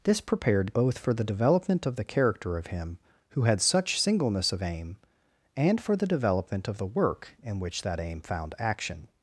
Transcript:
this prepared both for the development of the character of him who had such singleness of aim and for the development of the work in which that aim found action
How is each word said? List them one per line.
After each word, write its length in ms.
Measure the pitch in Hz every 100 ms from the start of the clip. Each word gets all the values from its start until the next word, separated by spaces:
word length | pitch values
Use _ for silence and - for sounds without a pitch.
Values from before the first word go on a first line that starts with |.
this 180 | - 208
prepared 520 | - 220 - 101 95
both 240 | - 127 123
for 160 | -
the 100 | 117
development 640 | 107 101 120 180 180 180
of 100 | 135
the 80 | 123
character 540 | 101 - 123 98 - 85
of 100 | 82
him 300 | 87 82 87 _ _ _
who 140 | 143
had 180 | 113 107
such 400 | - 185 185 -
singleness 540 | - 214 131 98 -
of 100 | 90
aim 340 | 90 82 82 95 _ _ _ _ _ -
and 240 | 156 226
for 160 | - 196
the 100 | 190
development 600 | 165 113 92 92 98 104
of 100 | 98
the 80 |
work 500 | 95 127 147 78 - -
in 160 | 120 98
which 220 | 90 -
that 180 | 95 85
aim 220 | 85 82
found 340 | - 87 78 -
action 520 | 113 - - 87 73 _